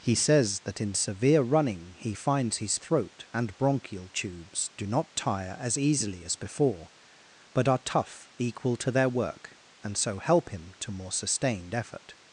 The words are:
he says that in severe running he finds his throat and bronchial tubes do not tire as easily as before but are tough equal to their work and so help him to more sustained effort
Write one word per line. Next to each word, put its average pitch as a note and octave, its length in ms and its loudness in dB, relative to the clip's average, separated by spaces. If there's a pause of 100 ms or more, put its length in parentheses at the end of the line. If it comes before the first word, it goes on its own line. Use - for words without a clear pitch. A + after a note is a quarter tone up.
he A#2 120 4
says A#2 460 4
that - 200 -6
in G2+ 140 -2
severe C3 480 4
running A#2 500 0
he A2 220 -4
finds C3 460 0
his G#2+ 200 -2
throat - 540 -2
and A2+ 240 -2
bronchial A#2+ 560 0
tubes F2 640 -6
do G#2 100 -4
not B2 260 0
tire F#2+ 460 -4
as B2 180 -2
easily A#2+ 460 0
as E2+ 140 -6
before G#2+ 540 0 (600)
but B2+ 140 4
are C3 120 4
tough - 580 -4
equal A#2+ 400 -2
to - 160 -2
their C3 160 4
work A#2+ 500 -4 (240)
and G2+ 140 -6
so G2+ 220 -2
help E3 320 4
him F2+ 280 -12
to - 140 -8
more F#2 180 -8
sustained G2+ 640 -2
effort - 400 -8 (180)